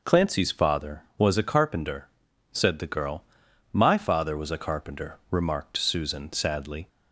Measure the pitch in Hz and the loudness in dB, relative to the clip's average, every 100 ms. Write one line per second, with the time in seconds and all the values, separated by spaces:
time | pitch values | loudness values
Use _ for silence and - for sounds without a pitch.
0 | - 175 196 - 87 - 78 73 73 76 | 6 4 4 0 -2 2 2 2 -4 -12
1 | _ - 104 95 - 151 151 90 73 71 | _ 2 4 4 2 2 2 -2 -6 -8
2 | - _ _ _ _ - 98 80 85 78 | -14 _ _ _ _ 0 0 0 -4 -4
3 | 71 73 _ _ _ _ _ 98 123 208 | -4 -6 _ _ _ _ _ 4 4 4
4 | - 82 78 76 76 80 - 76 - 71 | 2 0 0 -4 -4 -6 -4 -6 -6 -10
5 | 73 - _ 90 85 76 - - - 87 | -12 -12 _ -2 0 -4 -6 -6 -2 -2
6 | 76 71 76 - 80 76 71 78 87 _ | -4 -8 -8 -4 -2 -4 -6 -10 -12 _
7 | _ | _